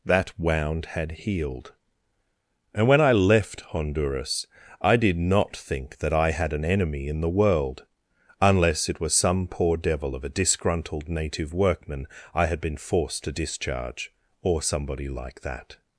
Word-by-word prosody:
That 90 0 +2
wound 80 -1 -1
had 80 -2 -5
healed, 80 - -6 1.0
and 110 +2 +2
when 140 +3 +8
I 145 -4 +7
left 105 -1 +4
Honduras, 75 -3 -3 0.3
I 110 +5 +6
did 105 -7 +2
not 95 +4 +1
think 65 -1 -8
that 75 - -2
I 80 0 +3
had 80 -1 -2
an 75 +1 -3
enemy 80 -6 0
in 75 +1 -4
the 85 - 0
world, 85 -9 +1 0.6
unless 85 -5 +4
it - - -4
was - - -2
some 90 +1 +4
poor 85 -2 0
devil 80 -2 -2
of - - -9
a - - -6
disgruntled 80 -3 0
native 80 -1 -5
workman 85 -7 -1 0.3
I 85 - +3
had 85 -1 -3
been 80 -3 -5
forced - - -2
to - - -5
discharge, - - -6 0.3
or - - 0
somebody 70 -1 -3
like 60 -2 -11
that. - - -10
80 Hz, 160 wpm, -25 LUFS, 75-90 Hz, 1.0 s, when